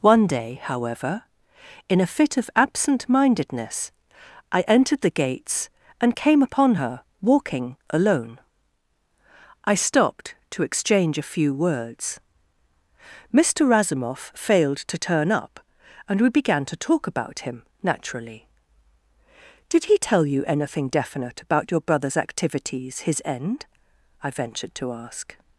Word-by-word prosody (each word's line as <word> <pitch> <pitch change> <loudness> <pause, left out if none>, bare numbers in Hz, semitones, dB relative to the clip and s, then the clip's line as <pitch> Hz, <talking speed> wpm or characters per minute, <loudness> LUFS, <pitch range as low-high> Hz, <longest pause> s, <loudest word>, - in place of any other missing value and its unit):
One 220 0 +8
day, 125 - -4
however, 125 - -5 0.6
in 185 0 +4
a 185 - +2
fit 300 - +2
of 250 -4 -1
absent 270 -1 +3
mindedness, 245 - +1 0.6
I 180 - +3
entered 255 +8 +4
the 185 -6 +1
gates 130 -4 -2 0.3
and 240 0 +4
came 300 -1 +5
upon 270 -2 +4
her 125 - -4 0.2
walking 155 - +1
alone. 155 - +1 1.3
I - - +4
stopped - - +2 0.2
to - - -2
exchange 180 -8 +2
a 150 - -6
few 150 -5 +1
words. 135 -7 -3 1.1
Mister 310 +3 +5
Razumov 160 - +1
failed 165 -10 +2
to - - -4
turn 170 +2 +1
up, - - -4 0.5
and 200 +1 0
we 255 - +6
began 240 - +2
to 150 +4 -9
talk 320 - +1
about 190 - -6
him 120 -2 -10 0.2
naturally. 115 -2 -5 1.2
"Did 335 +4 +2
he 420 - +9
tell 200 - +2
you 140 -1 -1
anything 145 -1 -2
definite 125 -1 -4
about 150 +1 -1
your 165 -2 +1
brother's 150 -4 0
activities 130 -5 -4
his 160 -3 -2
end?" 165 - -5 0.6
I 140 - -4
ventured 120 -3 -7
to 125 -2 -6
ask. 115 0 -12
160 Hz, 130 wpm, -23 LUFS, -, 1.3 s, he